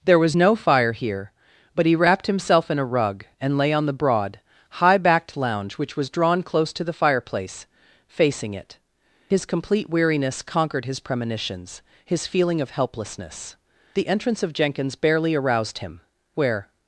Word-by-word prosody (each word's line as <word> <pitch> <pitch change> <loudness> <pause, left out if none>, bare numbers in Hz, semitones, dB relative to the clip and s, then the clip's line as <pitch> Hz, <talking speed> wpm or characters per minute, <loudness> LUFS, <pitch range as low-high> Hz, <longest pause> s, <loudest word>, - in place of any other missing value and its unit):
There 175 -2 +7
was 165 0 +3
no 180 +5 +6
fire 125 - +3
here, 105 -3 -6 0.4
but 170 - +2
he 165 0 +5
wrapped 175 +3 +4
himself 175 -5 +2
in 150 - 0
a 135 - 0
rug 110 -5 -2 0.2
and 140 +1 -1
lay 140 +2 +2
on 150 0 +1
the 140 - -1
broad, 110 -8 0 0.3
high 180 +2 +6
backed 165 -3 +2
lounge 105 -7 -4
which 145 0 -6
was 140 -3 -2
drawn 170 +3 +2
close 160 -2 -1
to 175 - -5
the 170 - -4
fireplace, 135 - -1 0.4
facing 115 -7 0
it. 95 - -14 0.5
His 195 -2 +1
complete 195 +2 -2
weariness 155 -6 +1
conquered 160 -6 -2
his 135 0 -6
premonitions, 110 -7 -6 0.2
his 175 -4 -2
feeling 175 -4 +1
of 130 -2 -5
helplessness. 125 -6 -7 0.4
The 195 - -1
entrance 210 +5 -1
of 195 -6 -3
Jenkins 140 -3 -1
barely 160 0 +2
aroused 120 -7 -1
him. - - -13 0.4
"Where - - -1
150 Hz, 165 wpm, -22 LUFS, 125-170 Hz, 0.5 s, There